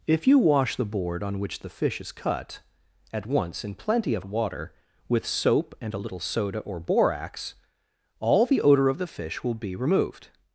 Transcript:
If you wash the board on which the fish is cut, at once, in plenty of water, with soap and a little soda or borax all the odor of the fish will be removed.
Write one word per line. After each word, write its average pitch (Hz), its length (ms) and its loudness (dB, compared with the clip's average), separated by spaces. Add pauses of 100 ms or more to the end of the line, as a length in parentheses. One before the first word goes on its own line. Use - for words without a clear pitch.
If 160 180 2
you 269 140 8
wash 147 380 4
the 120 80 0
board 90 360 -2
on 98 180 -2
which 98 200 -4
the 95 100 -10
fish - 320 -4
is - 100 -12
cut, - 500 -6 (520)
at 107 140 -6
once, 107 400 -2
in 101 100 -6
plenty 208 400 0
of 95 100 -4
water, 98 500 -4 (320)
with 117 200 2
soap - 560 0
and 110 100 -6
a 104 60 -6
little 101 220 -8
soda 104 400 -4
or 90 200 -8
borax 87 720 -2 (640)
all 143 280 2
the 254 160 0
odor 135 260 6
of 135 100 0
the 92 80 -4
fish - 380 -8
will 123 100 0
be 101 220 -6
removed. 131 520 0 (260)